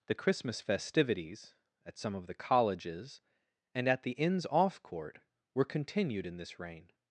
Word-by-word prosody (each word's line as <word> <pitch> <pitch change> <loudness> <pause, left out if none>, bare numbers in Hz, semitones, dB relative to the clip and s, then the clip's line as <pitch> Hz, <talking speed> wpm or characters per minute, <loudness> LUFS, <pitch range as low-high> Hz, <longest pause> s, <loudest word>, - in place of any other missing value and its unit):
The - - +1
Christmas 135 - 0
festivities, 130 - 0 0.3
at - - -15
some 110 -3 -4
of 90 -2 -9
the - - -8
colleges, 100 -2 +1 0.5
and 125 0 0
at 130 0 +4
the 125 - -2
Inns 170 +7 +1
off 190 -1 +4
Court, - - -10 0.3
were 135 +2 +4
continued 150 - -1
in 90 0 -8
this 85 0 -11
reign. 85 -1 -12
125 Hz, 160 wpm, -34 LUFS, 90-150 Hz, 0.5 s, at